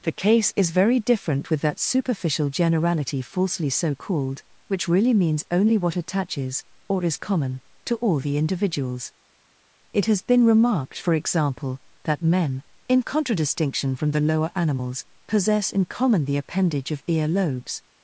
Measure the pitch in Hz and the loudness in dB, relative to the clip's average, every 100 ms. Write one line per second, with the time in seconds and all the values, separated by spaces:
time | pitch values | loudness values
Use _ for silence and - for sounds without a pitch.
0 | - - 202 226 208 - 175 170 208 254 | -6 -2 2 2 2 0 0 2 2 2
1 | 214 233 - 139 - 151 151 - - 262 | 2 0 0 -2 -2 0 0 -2 -2 0
2 | 262 226 165 - 147 139 139 165 170 165 | 0 -2 -2 -2 -2 0 2 2 0 -2
3 | 139 135 127 185 185 - 147 - 160 139 | -2 -6 -4 -4 -2 -2 -4 -2 -2 -4
4 | - 165 135 135 - - _ 190 - 175 | -4 -2 -2 -6 -14 -20 _ -6 0 2
5 | 240 220 170 151 - 175 214 226 175 180 | 4 2 2 0 0 0 2 2 0 -2
6 | - 196 180 - 131 131 - - _ 190 | -4 -6 -4 -6 -6 -6 -10 -20 _ -2
7 | 175 - - 185 135 131 _ - - 233 | -2 -4 -2 -2 0 -6 _ -16 -6 -2
8 | 240 151 139 143 156 180 196 151 127 123 | 0 0 0 0 0 0 -2 -2 -4 -6
9 | - _ _ _ _ _ _ _ _ 202 | -10 _ _ _ _ _ _ _ _ -2
10 | 214 202 - 247 233 220 240 185 131 - | 2 0 2 4 6 6 4 2 -4 -4
11 | - 160 - 165 147 131 135 127 - - | 0 0 0 0 0 -2 -6 -6 -12 -8
12 | - 147 165 185 151 131 - - - 254 | -4 0 2 2 0 -2 -8 -20 0 0
13 | - 302 294 180 151 - 147 - 135 131 | 2 -2 0 0 0 0 -2 0 -2 0
14 | 151 147 151 156 156 - 165 131 123 127 | 0 2 2 0 0 0 0 0 -4 -8
15 | - - - 220 185 214 196 202 180 - | -12 -20 -2 0 2 0 0 -2 -2 0
16 | 254 196 139 143 - 190 185 147 - 147 | 2 2 2 -2 -2 0 0 0 -4 -6
17 | - 160 151 185 175 127 - - _ _ | -2 0 2 0 0 -2 -6 -12 _ _